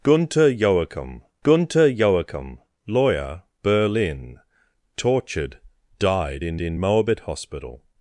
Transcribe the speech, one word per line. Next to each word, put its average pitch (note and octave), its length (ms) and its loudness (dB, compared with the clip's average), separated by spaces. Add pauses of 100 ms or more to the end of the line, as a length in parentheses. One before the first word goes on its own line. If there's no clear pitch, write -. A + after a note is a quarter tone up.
gunther D#3 460 2
joachim E2+ 720 -2 (220)
gunther D#3+ 440 4
joachim, F2+ 680 0 (280)
lawyer, F2+ 560 -2 (180)
Berlin, G2+ 760 0 (600)
tortured, A#2 640 -2 (400)
died E2+ 460 0
in E2 180 -4
in E2 180 -4
Moabit G#2+ 420 2
Hospital. C2 640 -12 (180)